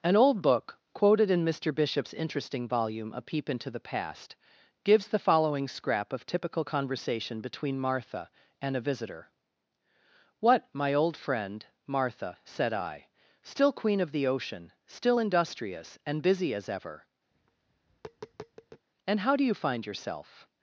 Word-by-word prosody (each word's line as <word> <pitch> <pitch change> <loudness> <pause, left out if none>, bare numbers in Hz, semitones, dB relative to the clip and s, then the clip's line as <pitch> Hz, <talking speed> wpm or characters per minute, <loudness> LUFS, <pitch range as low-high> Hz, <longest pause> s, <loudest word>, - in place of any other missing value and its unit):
An 175 +3 +5
old 245 -1 +7
book, 155 - +2 0.2
quoted 210 0 +6
in 175 -2 +4
Mister 160 -1 0
Bishop's 150 -1 0
interesting 140 -5 -4
volume 110 -2 -2
A 125 - -7
Peep 150 +3 -5
into 125 -5 -4
the - - -8
Past, - - -7 0.5
gives 210 0 +6
the 215 - +1
following 150 -6 +3
scrap 105 -5 -2
of 130 -2 -6
typical 170 -2 -3
conversation 130 -6 -3
between 135 +2 -4
Martha 130 -2 -3 0.3
and 135 -1 -1
a - - -3
visitor: 140 +1 -5 1.1
"'What, 240 +2 +6
my 140 0 0
old 155 +2 +2
friend, 105 -5 -4 0.2
Martha,' 135 -2 -3
said - - -1
I, - - -5 0.4
'still 280 -1 +3
queen 210 -5 +1
of 170 -5 -1
the 140 -3 +1
ocean, 130 -10 -3 0.2
still 245 -1 +2
industrious, 180 -8 -1
and 150 +1 -2
busy 185 +1 +3
as - - -6
ever; - - -8 2.0
and 205 +1 +2
how 270 +7 +3
do 280 0 +3
you 235 -5 +3
find 125 - -2
yourself'? 105 -2 -9
145 Hz, 145 wpm, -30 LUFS, 130-190 Hz, 2.0 s, old